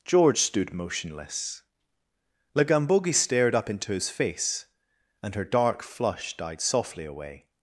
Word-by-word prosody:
George 165 -7 +6
stood 95 - +1
motionless. 85 -4 -6 0.9
La 150 - +5
Gambogi 165 +4 +3
stared 125 -4 +4
up 115 -1 0
into 100 -1 -5
his 95 - -1
face, - - -2 0.6
and 105 -1 -8
her 100 -2 -4
dark 120 -2 +1
flush - - -4
died 80 -1 -9
softly 80 - -1
away. 70 -1 -13
105 Hz, 135 wpm, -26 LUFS, -, 0.9 s, George